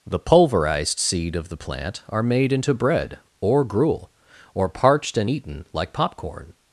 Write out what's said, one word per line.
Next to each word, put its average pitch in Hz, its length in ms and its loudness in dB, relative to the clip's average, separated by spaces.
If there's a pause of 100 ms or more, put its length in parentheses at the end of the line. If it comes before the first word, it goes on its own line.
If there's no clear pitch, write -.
The 87 140 -4
pulverized 85 800 4
seed 85 360 -2
of 85 140 -6
the 82 80 -10
plant 69 520 -8
are 110 140 -2
made 123 280 2
into 135 220 0
bread 135 460 -2 (200)
or 131 240 2
gruel, 113 460 0 (440)
or 95 140 0
parched 139 500 2
and 110 140 0
eaten 76 440 -6
like 82 200 -4
popcorn. 85 640 -6 (180)